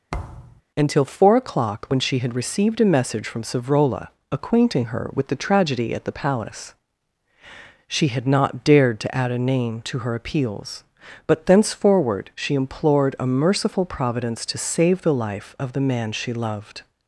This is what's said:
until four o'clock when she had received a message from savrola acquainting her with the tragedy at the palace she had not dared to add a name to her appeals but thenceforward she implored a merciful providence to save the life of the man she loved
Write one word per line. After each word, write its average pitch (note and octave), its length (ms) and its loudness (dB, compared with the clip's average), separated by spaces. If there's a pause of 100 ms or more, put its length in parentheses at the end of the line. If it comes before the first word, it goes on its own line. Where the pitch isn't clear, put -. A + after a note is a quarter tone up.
(760)
until D3 300 2
four G3+ 300 6
o'clock A#2 520 -2
when C3 120 0
she - 180 -2
had A#2+ 180 -4
received G#3+ 460 0
a A3 40 6
message B2 420 0
from - 180 -8
savrola C3 680 0 (220)
acquainting A#3 540 2
her - 280 -6
with - 140 -2
the C#3+ 80 -2
tragedy C#3 580 0
at - 120 -6
the B2 80 -4
palace - 640 -6 (1120)
she - 180 0
had A#2 180 -4
not C3+ 380 0
dared C3 380 6
to - 120 -6
add B2+ 200 -2
a B2 60 -4
name B2 420 -2
to - 180 -8
her A#2 160 -4
appeals A#2 680 -6 (420)
but - 200 2
thenceforward F#3 880 4
she - 180 -4
implored C#3 680 2
a C3 60 -2
merciful F3 640 0
providence A#2+ 580 -4
to - 140 -8
save F3 420 0
the D#3 140 2
life G#2+ 440 -6
of C3 140 -6
the C#3 80 -4
man A#2+ 320 -2
she A#2+ 220 -6
loved G#2+ 480 -8 (240)